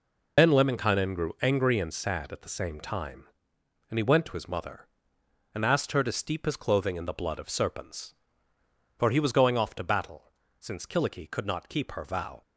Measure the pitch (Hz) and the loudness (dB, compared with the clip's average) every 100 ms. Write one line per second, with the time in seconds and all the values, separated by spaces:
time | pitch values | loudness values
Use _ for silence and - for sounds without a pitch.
0 | _ _ _ - 165 139 135 117 107 98 | _ _ _ 6 8 6 4 2 2 2
1 | 95 90 85 - 131 139 127 117 82 - | 2 -2 -4 0 0 2 2 2 0 -4
2 | 110 87 71 - - - 90 76 - 104 | -4 -4 -6 -12 -10 -6 -6 -6 -6 -6
3 | 76 64 - _ _ _ _ _ _ 113 | -6 -10 -20 _ _ _ _ _ _ -2
4 | 107 160 - 87 90 87 73 - - _ | 4 2 2 -10 -6 -6 -6 -16 -20 _
5 | _ _ _ _ _ 110 110 139 - 147 | _ _ _ _ _ -4 0 0 0 -2
6 | 120 - - - 151 - - 104 95 87 | 0 -4 -6 -4 -4 -4 2 2 2 -4
7 | 85 - 85 76 - - 98 - - - | -6 -4 -4 -4 -6 -2 -2 -4 -12 -14
8 | - _ _ _ _ _ _ _ _ _ | -14 _ _ _ _ _ _ _ _ _
9 | 117 131 147 139 127 120 107 - 90 104 | 2 4 4 6 6 4 0 -2 0 0
10 | - 73 _ _ _ _ - 92 - 175 | -2 -16 _ _ _ _ -10 -10 -4 -2
11 | 135 - 80 - 101 90 - 151 131 - | -2 -4 -8 -6 -4 -6 -4 -6 -6 -8
12 | - 90 101 - _ | -4 -4 -4 -12 _